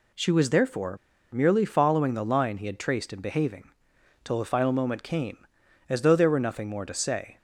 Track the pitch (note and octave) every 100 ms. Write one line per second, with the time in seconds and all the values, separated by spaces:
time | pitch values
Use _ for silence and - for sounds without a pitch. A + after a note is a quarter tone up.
0 | _ - - E3 C3+ D#3 B3+ - F#2 F#2+
1 | _ _ _ A#2 D3+ G#3 G3+ - D3 D#3
2 | C#3 A2+ G#2+ C3 B2 G2+ G#2 G2 - B2
3 | - G2 G2+ D#3 D3 F#2+ - _ _ _
4 | _ _ - A#2 A2 B2+ C3 C3 B2+ A#2
5 | - E3 A#2 - _ _ _ _ _ B2+
6 | D3 E3 E3 D3 A#2 - G#2 G#2 F#2+ -
7 | - A#2 - -